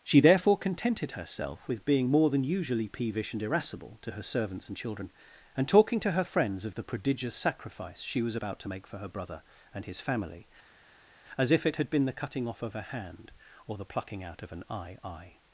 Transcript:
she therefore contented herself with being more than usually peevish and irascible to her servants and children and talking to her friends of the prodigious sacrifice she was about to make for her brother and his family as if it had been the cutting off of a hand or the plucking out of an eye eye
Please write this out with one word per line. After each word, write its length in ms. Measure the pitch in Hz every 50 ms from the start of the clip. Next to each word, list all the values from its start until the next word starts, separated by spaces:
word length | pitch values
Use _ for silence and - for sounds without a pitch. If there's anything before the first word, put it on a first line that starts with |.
| _
she 160 | - - 147
therefore 380 | 127 156 185 180 - 202 202
contented 540 | - - 190 180 - - 240 233 - 156 139
herself 560 | - - 85 - - - - 71 73 - -
with 180 | - 127 101 -
being 240 | - 143 135 127 127
more 200 | 139 156 156 147
than 140 | 127 139 131
usually 440 | 139 180 196 170 123 127 113 110
peevish 460 | 104 - - 120 113 101 110 104 - -
and 100 | 104 107
irascible 560 | 107 143 160 - - - - - - 117 -
to 100 | - 117
her 120 | 98 107 101
servants 460 | - - 127 110 98 95 90 -
and 80 | - 101
children 360 | - - 117 107 98 95 92 _ - - - - - - - -
and 120 | - 135
talking 320 | - - 208 214 - 240 214
to 120 | - 208
her 120 | 160 180 185
friends 400 | - - 185 135 101 95 92 98
of 120 | 110 90
the 80 | - 110
prodigious 520 | - - 113 95 139 139 135 127 120 -
sacrifice 640 | - - 170 - - - 113 - - 92 87 87 -
she 220 | - - - 127
was 140 | 117 117 107
about 260 | 113 107 104 98 -
to 100 | -
make 200 | 98 95 95 -
for 100 | - -
her 120 | 98 101 92
brother 340 | - 101 90 87 85 78 - - - - - - -
and 120 | 101 92
his 160 | 101 92 -
family 480 | - - 131 113 95 78 85 87 - _ - - - - - - - - - - - - - - - - - -
as 140 | 131 120
if 140 | 156 160 -
it 100 | 160 -
had 140 | - 147 -
been 160 | - 147 135
the 60 | 131
cutting 360 | 127 - - 131 - 139 123 117
off 140 | 113 -
of 140 | 117 110 104
a 60 | 110
hand 500 | 98 - - 123 98 87 85 90 - - - - - - - - -
or 120 | - 107 104
the 80 | 98
plucking 360 | - - 120 - - 107 98
out 200 | 92 87 82 -
of 100 | 90 87
an 120 | 87 85 - -
eye 300 | 113 101 87 87 92 -
eye 380 | - 95 85 80 87 90 - _ _ _